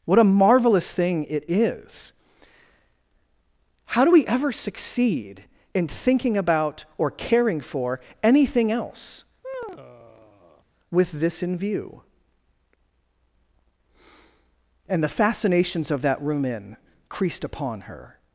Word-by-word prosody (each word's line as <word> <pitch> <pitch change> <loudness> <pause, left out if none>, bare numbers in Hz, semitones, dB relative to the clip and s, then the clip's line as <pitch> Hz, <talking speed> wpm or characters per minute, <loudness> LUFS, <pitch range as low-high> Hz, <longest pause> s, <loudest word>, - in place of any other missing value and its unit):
What - - +5
a - - +9
marvelous 200 0 +5
thing 175 -4 -1
it 150 -1 -5
is! 200 +7 -2 1.7
How - - +3
do - - +5
we 335 -5 +7
ever 255 +5 0
succeed 195 - -3 0.3
in 180 -3 0
thinking 250 - 0
about, 155 -5 0
or 150 -3 0
caring 230 -9 +1
for 130 -1 -5 0.2
anything 240 -2 +4
else, 235 - -6 1.7
with 180 0 +2
this 165 +3 -2
in 180 0 -3
view?" 200 +2 -6 2.9
And 180 -4 0
the 150 - 0
fascinations 180 -7 +1
of 145 -4 -2
that 140 0 0
room 145 -1 -2
in 110 -4 -7 0.3
creased 185 -4 -4
upon 125 -9 -7
her. 90 - -18
180 Hz, 110 wpm, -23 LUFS, 150-225 Hz, 2.9 s, a